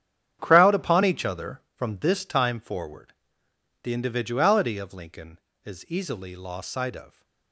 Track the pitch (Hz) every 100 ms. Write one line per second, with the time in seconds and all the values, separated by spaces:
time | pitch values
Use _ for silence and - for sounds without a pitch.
0 | _ _ _ _ - 170 190 196 - 175
1 | 202 165 107 87 85 - _ _ 113 101
2 | 160 196 - 143 123 117 - 95 80 76
3 | - _ _ _ _ _ _ _ 123 120
4 | 123 120 113 120 170 214 135 101 98 95
5 | 82 - 82 80 _ _ - 90 - 170
6 | 180 104 92 90 92 90 - 131 127 92
7 | 69 _ _ _ _